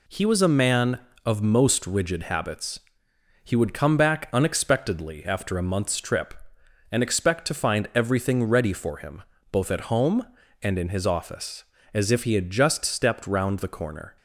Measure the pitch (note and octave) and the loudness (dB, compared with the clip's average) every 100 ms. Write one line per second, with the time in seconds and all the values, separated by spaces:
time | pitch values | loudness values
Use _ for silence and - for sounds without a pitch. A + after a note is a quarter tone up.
0 | _ - G#3 G#3+ F#3 C#3 B2+ B2 B2 B2 | _ -2 2 4 4 4 4 4 2 -2
1 | - _ - G#2+ G#2+ A2+ C3+ - F2+ G2 | -10 _ -4 0 2 6 4 2 -2 -2
2 | F2+ F2 - E2+ D#2+ D#2 - - _ _ | -2 -6 -4 -4 -4 -8 -10 -12 _ _
3 | _ _ _ _ - A#2 A2+ - D3 D3+ | _ _ _ _ -2 0 0 2 2 4
4 | D3+ D#3 - B2 D#3+ - - C3 - E2 | 2 0 -2 0 0 0 0 0 0 -6
5 | D#2+ D#2 F2 F#2+ - F#2 F2+ F#2+ - - | -6 -8 -6 -6 -4 -4 -2 -2 -2 -6
6 | - G2 - - - - - _ - A2+ | -2 -4 -4 -14 -18 -20 -20 _ -4 -2
7 | B2 - E3 D#3+ - D3+ A#2+ G#2+ G2 B2 | 0 2 0 0 -6 -2 0 0 0 -2
8 | A#2 B2+ - B2+ A2+ A#2+ A2+ F#2 E2 D2 | 2 0 2 0 4 2 2 -2 -6 -8
9 | D2+ D2 - _ _ G2+ F#2 F#2 - A#2 | -12 -14 -20 _ _ -2 0 -4 0 2
10 | C#3 A3+ - _ _ _ G#2 F#2 E2+ G2 | 2 2 -4 _ _ _ -2 0 0 0
11 | F#2 F2 - - - - _ _ _ G#2+ | 0 -2 -4 -12 -12 -14 _ _ _ -2
12 | G2+ A#2+ A#2+ G#2+ F2+ G2+ D3+ - - - | 2 2 2 0 0 2 2 2 -4 0
13 | B2 A2 - G2 F#2+ G2 F#2+ - D#2 D2+ | 0 0 -2 0 0 -2 -4 -6 -8 -8
14 | D#2 _ | -14 _